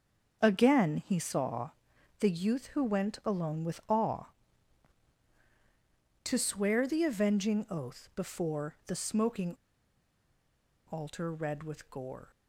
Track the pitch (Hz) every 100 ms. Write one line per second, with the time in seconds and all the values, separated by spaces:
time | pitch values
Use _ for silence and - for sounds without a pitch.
0 | _ _ _ _ 220 185 240 285 170 151
1 | - 180 - 165 127 117 127 _ _ _
2 | _ _ 214 170 196 254 - 302 254 202
3 | 202 - - 190 160 156 165 - - 220
4 | 196 - - _ _ _ _ _ _ _
5 | _ _ _ _ _ _ _ _ _ _
6 | _ _ - 247 - 202 202 226 262 320
7 | 330 196 208 208 208 208 - 160 127 -
8 | - - 180 - 170 151 147 - - 180
9 | - 214 226 - 175 - _ _ _ _
10 | _ _ _ _ _ _ _ _ _ 165
11 | 147 - 170 160 151 151 156 151 - 135
12 | 131 123 - _